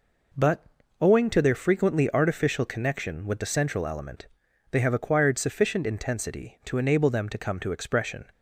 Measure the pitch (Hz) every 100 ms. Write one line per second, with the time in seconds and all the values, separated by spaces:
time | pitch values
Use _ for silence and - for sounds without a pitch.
0 | _ _ _ 135 147 175 _ _ _ _
1 | 170 226 233 175 139 123 - 190 190 160
2 | 135 123 160 - 147 - 123 113 127 -
3 | - 80 101 104 101 - 147 101 78 78
4 | 71 62 - _ _ _ _ 131 123 120
5 | - 151 147 127 139 - 214 196 127 104
6 | - 117 - - - _ - 127 131 151
7 | 147 120 104 - - 92 98 85 - 120
8 | 107 - - _